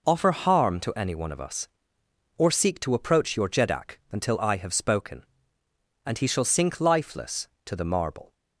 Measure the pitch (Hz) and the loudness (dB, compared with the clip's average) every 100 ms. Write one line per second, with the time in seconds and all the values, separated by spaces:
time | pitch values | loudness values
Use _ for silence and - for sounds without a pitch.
0 | - 165 196 - 185 185 113 87 117 107 | 2 4 2 2 2 4 4 0 -4 -4
1 | 95 80 80 67 67 - - _ _ _ | -4 -4 -8 -8 -10 -10 -12 _ _ _
2 | _ _ _ - 165 - 202 180 - 120 | _ _ _ 2 2 4 0 0 -2 -2
3 | - 160 - - 95 - 117 71 - - | 4 2 2 -2 0 2 0 -2 -6 -20
4 | _ 104 - 110 107 98 92 - - 104 | _ -6 -2 0 0 -2 -2 -4 0 0
5 | - 62 _ _ _ _ _ _ _ _ | -2 -18 _ _ _ _ _ _ _ _
6 | - 117 131 - 123 - 175 - 165 165 | -8 -2 0 0 0 2 0 2 2 2
7 | - - - - - _ - 90 85 90 | -2 -12 -8 -8 -10 _ -10 -4 -2 0
8 | 80 - - _ _ _ | -2 -6 -20 _ _ _